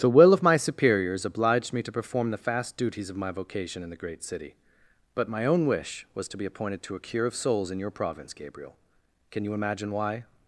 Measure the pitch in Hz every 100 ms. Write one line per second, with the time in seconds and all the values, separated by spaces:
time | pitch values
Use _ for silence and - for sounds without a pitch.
0 | 127 127 175 190 180 156 - - 131 101
1 | 90 92 101 104 113 120 - 123 113 113
2 | - 127 117 107 - 117 120 - 120 110
3 | 98 95 95 92 90 104 87 92 85 82
4 | 87 80 - 87 73 _ _ _ _ _
5 | _ - 110 110 123 175 151 92 - -
6 | - - 95 98 98 - 104 98 - 95
7 | - 117 120 - 139 107 92 95 101 -
8 | 92 76 65 - 73 - 67 - _ _
9 | _ _ _ 110 104 104 104 101 104 101
10 | 107 113 117 _